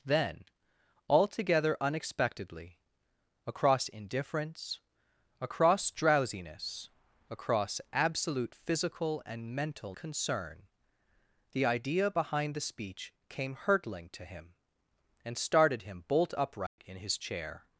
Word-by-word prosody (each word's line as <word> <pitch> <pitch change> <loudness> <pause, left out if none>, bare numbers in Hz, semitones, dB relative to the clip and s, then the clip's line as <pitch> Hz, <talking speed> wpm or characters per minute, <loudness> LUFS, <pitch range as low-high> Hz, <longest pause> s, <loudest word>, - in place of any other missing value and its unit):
Then, - - +1 0.6
altogether 175 -6 +4
unexpectedly, 100 - -3 0.7
across 135 -2 +3
indifference, 140 - -5 0.6
across 175 +5 +4
drowsiness, 120 - +1 0.4
across - - -1
absolute 160 -6 +1
physical 165 -2 -2
and 115 +2 -9
mental 140 -9 -5
concern, 95 - -4 0.9
the 135 0 +1
idea 140 +12 +2
behind 150 -5 -1
the 150 - -4
speech 105 -9 -7 0.2
came 135 0 -5
hurtling 115 - 0
to - - -13
him 85 +3 -15 0.7
and 120 +1 -8
started 155 -8 +5
him 95 -4 -12
bolt 165 +5 +3
upright 135 -10 -4
in 95 - -13
his 100 0 -1
chair. - - -7
135 Hz, 100 wpm, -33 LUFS, 105-155 Hz, 0.9 s, started